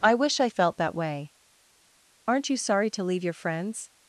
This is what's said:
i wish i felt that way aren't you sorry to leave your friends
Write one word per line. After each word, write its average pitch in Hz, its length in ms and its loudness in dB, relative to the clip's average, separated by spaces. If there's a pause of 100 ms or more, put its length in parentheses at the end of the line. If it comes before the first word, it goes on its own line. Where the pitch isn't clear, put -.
i 220 120 8
wish 277 240 0
i 254 100 2
felt 180 300 0
that 165 180 -2
way 151 380 -6 (920)
aren't 269 220 0
you 269 80 0
sorry 214 340 0
to 196 120 -6
leave 180 200 -2
your 170 100 -2
friends 175 580 -8 (160)